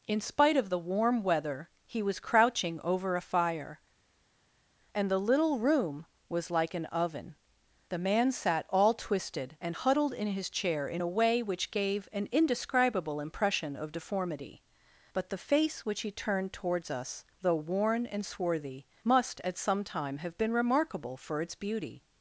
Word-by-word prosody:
In 215 0 0
spite 290 +7 +5
of 240 -8 +2
the 180 -1 0
warm 220 +7 +2
weather 155 -5 -1 0.2
he 230 - -4
was 200 -2 -1
crouching 220 -9 +4
over 185 +1 0
a 180 - -1
fire, 170 -4 -1 1.1
and 200 -1 0
the 190 0 +2
little 275 +6 +3
room 220 - +1 0.2
was 170 0 -3
like 165 0 +1
an 165 -3 -4
oven. 170 -1 -3 0.5
The 180 - -4
man 220 +8 +3
sat 170 -9 0
all 200 +4 +6
twisted 185 - -4
and 170 -1 -4
huddled 275 - +2
in 210 0 -2
his 195 -2 -3
chair 160 -7 -1
in 170 +1 -3
a 175 - -1
way 230 +5 +3
which 190 -5 -3
gave 200 -1 -1
an 200 -1 -3
indescribable 250 - +2
impression 155 -1 -1
of 155 +2 -8
deformity; 170 -4 -5 0.5
but 185 +1 -3
the 195 -2 -6
face 310 +2 +2
which 210 -2 -2
he 210 -2 -5
turned 190 -3 -2
towards 175 -2 -3
us, 125 +1 -6 0.2
though 175 -3 +3
worn 210 +9 0
and 205 -1 -5
swarthy, 155 -8 -4 0.2
must 250 +1 +3
at 180 0 -4
some 200 0 0
time 145 -8 -5
have 170 0 -8
been 220 +1 0
remarkable 240 - +1
for 150 +3 -5
its 170 - -5
beauty. 215 +2 -6
190 Hz, 170 wpm, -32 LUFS, 170-225 Hz, 1.1 s, all